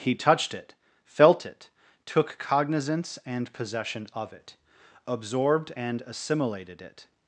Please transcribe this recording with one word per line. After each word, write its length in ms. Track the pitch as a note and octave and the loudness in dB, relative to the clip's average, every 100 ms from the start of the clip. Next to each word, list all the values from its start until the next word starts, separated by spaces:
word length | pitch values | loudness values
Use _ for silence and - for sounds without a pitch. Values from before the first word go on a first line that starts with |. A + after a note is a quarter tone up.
He 140 | B2+ | 0
touched 400 | A#2+ D3 D#3 - | 2 4 4 2
it, 180 | F#2+ - _ _ _ | -8 -14 _ _ _
felt 400 | _ - D3+ E3+ | _ 8 8 8
it, 240 | - - - _ _ _ - | -2 -16 -20 _ _ _ 0
took 320 | D#3+ D3+ - | 0 0 -6
cognizance 800 | - C#3+ D3 D#3 C3+ D#3+ E3+ - | 0 0 2 -2 0 -4 -4 -12
and 300 | - B2 A#2+ | -8 -6 -6
possession 540 | - A2 A2+ G#2+ A2+ G#2+ | -8 -6 -6 -6 -8 -8
of 180 | A2+ G#2+ | -8 -10
it, 220 | F#2 - - _ _ - - | -12 -20 -20 _ _ -20 -18
absorbed 680 | - B2 G#2 B2+ C3+ D#3+ D#3 | -8 -8 -4 0 2 2 -2
and 300 | - A#2+ A#2+ B2 | -8 -6 -6 -8
assimilated 760 | A#2+ - D3+ B2+ G2+ F2+ F2+ | -12 -4 -2 -2 -4 -12 -16
it. 280 | - - - _ | -18 -20 -20 _